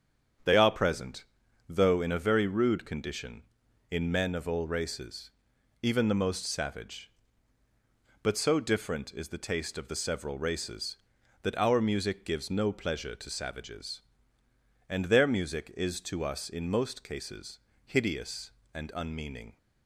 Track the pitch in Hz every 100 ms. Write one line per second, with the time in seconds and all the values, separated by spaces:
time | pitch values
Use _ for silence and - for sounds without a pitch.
0 | _ _ _ _ - 98 107 - 92 73
1 | 65 - - _ _ _ - 85 95 90
2 | 85 87 95 110 101 101 123 101 - 76
3 | 71 - 65 57 - _ _ _ _ 85
4 | 85 90 92 87 85 85 80 85 82 -
5 | 62 - - _ _ _ _ _ 120 117
6 | 113 98 92 92 - - 71 64 57 -
7 | - _ _ _ _ _ _ _ _ _
8 | _ _ 107 104 - 156 117 110 - 78
9 | 69 - 82 85 - 85 80 - 71 78
10 | - 80 73 69 80 82 - 57 - -
11 | _ _ _ _ 95 - 110 123 110 104
12 | 98 95 - 80 - 95 107 98 90 78
13 | 69 58 - - 67 64 - 52 - -
14 | _ _ _ _ _ _ _ _ _ 95
15 | 90 117 143 110 82 78 - - 90 87
16 | - 90 73 71 - 85 85 104 131 -
17 | - 71 - 52 - - _ _ _ 131
18 | 113 69 - - - _ _ 80 78 -
19 | 82 80 76 64 57 _ _ _